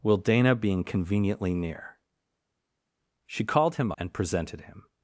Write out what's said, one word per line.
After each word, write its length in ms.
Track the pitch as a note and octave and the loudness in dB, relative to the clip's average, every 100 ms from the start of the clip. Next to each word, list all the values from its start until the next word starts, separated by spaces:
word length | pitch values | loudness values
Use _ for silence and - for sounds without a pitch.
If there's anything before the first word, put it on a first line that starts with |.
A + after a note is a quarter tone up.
Will 140 | G#2+ G#2 | 4 2
Dana 380 | A2 A2+ B2+ | 4 4 4
being 280 | A#2+ G#2 F#2 | 4 2 0
conveniently 680 | F2 G2+ F2 G2+ G2+ G#2 F#2 | 0 -2 0 0 0 -2 -2
near, 440 | F2+ E2+ D#2+ - _ _ _ _ _ _ _ _ _ _ _ _ _ _ | -2 -4 -8 -14 _ _ _ _ _ _ _ _ _ _ _ _ _ _
she 180 | - | -6
called 320 | G#2+ D3 D#3+ D#3+ | 0 2 2 0
him 160 | A#2 D#2+ | -2 -2
and 160 | F#2 | -6
presented 500 | - F2+ F#2 D#2+ E2 | -4 -2 -2 -4 -10
him. 240 | F2+ - _ _ | -16 -20 _ _